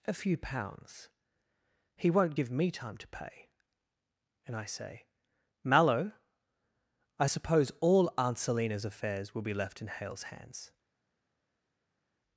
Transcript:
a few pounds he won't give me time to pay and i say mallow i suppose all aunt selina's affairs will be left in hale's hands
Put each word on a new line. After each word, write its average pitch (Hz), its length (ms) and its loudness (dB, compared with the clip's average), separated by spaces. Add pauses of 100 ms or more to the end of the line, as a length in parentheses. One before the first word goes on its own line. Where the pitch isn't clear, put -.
a 208 80 -2
few 175 240 0
pounds - 720 -8 (840)
he - 140 2
won't 170 260 2
give 135 160 -2
me 156 220 0
time 110 260 -10
to - 100 -18
pay - 420 -14 (960)
and 120 80 -8
i 107 100 -6
say 101 420 -12 (560)
mallow 143 500 4 (1040)
i 139 80 4
suppose 151 540 2
all 180 380 6
aunt 123 200 0
selina's 113 480 0
affairs 101 480 -6
will 113 80 -4
be 107 120 -4
left 101 280 -4
in 110 60 -8
hale's - 360 -8
hands - 500 -16 (1600)